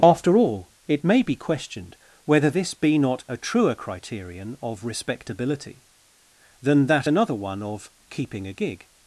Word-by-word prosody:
After 175 Hz, +2 st, +8 dB
all, 105 Hz, -, +3 dB, 0.2 s
it 150 Hz, -1 st, 0 dB
may 205 Hz, +9 st, +6 dB
be -, -, -2 dB
questioned 115 Hz, -, -6 dB, 0.3 s
whether 150 Hz, 0 st, +5 dB
this 185 Hz, +3 st, -1 dB
be 155 Hz, -1 st, +3 dB
not 130 Hz, -3 st, +1 dB
a 120 Hz, -, -7 dB
truer 230 Hz, -, +2 dB
criterion 95 Hz, +3 st, -11 dB
of 115 Hz, -1 st, -8 dB
respectability 125 Hz, +4 st, -6 dB, 0.8 s
than 140 Hz, 0 st, +5 dB
that 150 Hz, 0 st, +3 dB
another 210 Hz, +10 st, +3 dB
one 100 Hz, -1 st, -7 dB
of 105 Hz, +1 st, -9 dB, 0.2 s
keeping 110 Hz, -8 st, -7 dB
a 95 Hz, -, -9 dB
gig. -, -, -6 dB
135 Hz, 150 wpm, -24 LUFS, 105-155 Hz, 0.8 s, After